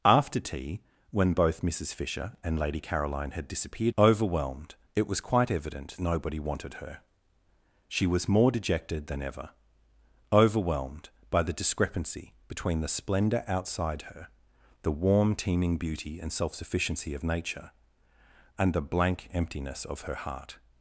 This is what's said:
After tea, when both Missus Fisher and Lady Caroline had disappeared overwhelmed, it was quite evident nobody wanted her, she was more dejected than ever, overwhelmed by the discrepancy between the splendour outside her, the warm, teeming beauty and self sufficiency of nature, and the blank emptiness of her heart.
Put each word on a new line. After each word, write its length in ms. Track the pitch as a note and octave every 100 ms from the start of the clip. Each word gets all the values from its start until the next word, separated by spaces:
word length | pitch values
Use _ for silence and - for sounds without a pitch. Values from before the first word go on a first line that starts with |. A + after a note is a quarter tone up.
After 360 | G2+ B2 - -
tea, 420 | - C#2 C2+ G2 _ _ _
when 220 | G#2 F#2
both 280 | E2+ E2 -
Missus 320 | F2+ - D#2
Fisher 420 | - C#2+ - D#2+ -
and 140 | E2+ D#2+
Lady 220 | D2+ D2+
Caroline 520 | - D#2+ D2 C#2 C#2+
had 160 | E2 C#2+
disappeared 480 | - - - A2+ A2+
overwhelmed, 760 | G#2+ G#2+ G#2+ E2+ C2+ C2+ D2+ - _
it 140 | - G#2+
was 120 | F#2+
quite 300 | - B2 B2
evident 500 | E2+ D2 C#2+ C#2 -
nobody 400 | F2 E2 D2+ D#2
wanted 340 | D2 D2 -
her, 260 | - D2 C#2+ _ _ _ _ _ _ _ _ _
she 160 | - F2+
was 220 | F2 -
more 240 | G2+ B2+
dejected 540 | A#2+ F#2+ E2 - D#2 D2
than 160 | C#2
ever, 280 | C2+ C2+ - _ _ _ _ _ _ _ _
overwhelmed 760 | G#2+ A2 G#2+ F2 D2 C2 D2+ - _ -
by 120 | E2+
the 120 | E2
discrepancy 800 | D#2+ - - G2 F#2+ E2 - - _ _
between 320 | - F#2+ D#2+
the 80 | D#2
splendour 560 | - - F#2+ G#2+ A#2 -
outside 560 | F#2 F2+ - E2 C#2+
her, 240 | - D2 F2+ _ _ _ _ _
the 80 | D#2+
warm, 460 | D2 F#2 G2+ G#2 G#2
teeming 400 | - F2+ F2 E2+
beauty 440 | E2 D#2 D2+ E2
and 100 | D#2+
self 240 | - E2
sufficiency 600 | - - F2+ - - -
of 80 | C#2+
nature, 480 | E2+ E2+ E2 D2 - _ _ _ _ _ _ - _ -
and 160 | F#2+
the 80 | E2+
blank 480 | C#2+ F2 F2+ F2+ -
emptiness 540 | F2+ E2+ D2 C#2 C2+
of 180 | - D2+
her 120 | -
heart. 440 | C#2+ - C2+ - - _ _